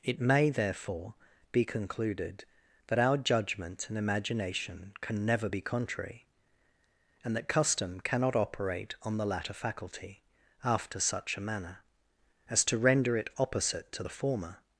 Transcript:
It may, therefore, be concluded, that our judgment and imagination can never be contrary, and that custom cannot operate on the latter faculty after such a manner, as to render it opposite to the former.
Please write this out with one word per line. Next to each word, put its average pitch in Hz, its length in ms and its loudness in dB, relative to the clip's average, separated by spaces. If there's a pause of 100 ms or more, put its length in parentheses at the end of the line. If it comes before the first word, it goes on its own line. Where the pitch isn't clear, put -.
It - 160 -2
may, 139 300 6
therefore, 101 640 -2 (360)
be 120 120 4
concluded, 98 840 -4 (420)
that 113 120 4
our 131 180 6
judgment 107 720 0
and 110 100 -4
imagination 101 1040 -2
can 104 240 -2
never 113 220 2
be 98 160 -2
contrary, - 640 -6 (1000)
and 113 120 0
that - 120 -2
custom 92 520 0
cannot 127 360 0
operate 98 680 -2
on 110 160 -2
the 107 80 0
latter 95 280 -4
faculty 98 680 -8 (400)
after 110 360 0
such - 360 -2
a 98 60 -8
manner, 101 380 -6 (720)
as 117 160 2
to 117 120 2
render 123 400 6
it 110 200 -2
opposite - 540 0
to - 120 -8
the - 100 -6
former. 98 480 -2 (220)